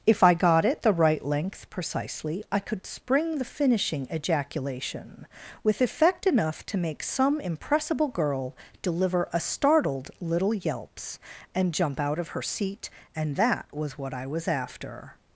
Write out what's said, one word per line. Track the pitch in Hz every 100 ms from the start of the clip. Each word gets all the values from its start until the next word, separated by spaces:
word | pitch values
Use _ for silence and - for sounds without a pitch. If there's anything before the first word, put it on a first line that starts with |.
| -
If | 214
I | 180
got | 170 180 165
it | 202 311
the | 233
right | 170 160 156
length | - 147 180 - -
precisely, | - 165 - 107 - 151 175 -
I | 196
could | - 190 -
spring | - - 277 330 311
the |
finishing | 254 - 277 226 - 147 131
ejaculation | 165 165 156 143 147 135 131 - - - - 147 - - -
with | 214 -
effect | 247 - 330 -
enough | 381 262 156 - -
to | 190
make | 165 156
some | - - 277 302
impressible | 175 160 - 302 - 254 294
girl | 214 151 135 127 - - -
deliver | 185 165 185 180 170
a | 170
startled | - - 277 320 185 135 - -
little | 170 170 196
yelps | 220 160 123 - - - - - - -
and | - 185
jump | 156 151 135
out | 143 151
of | 160
her | 131
seat | - - 196 196 - - -
and | 160 156
that | 143 240 175 -
was | 147 151 -
what | 135
I | 131
was | 135 160 175
after. | 143 123 - 117 117 139 - _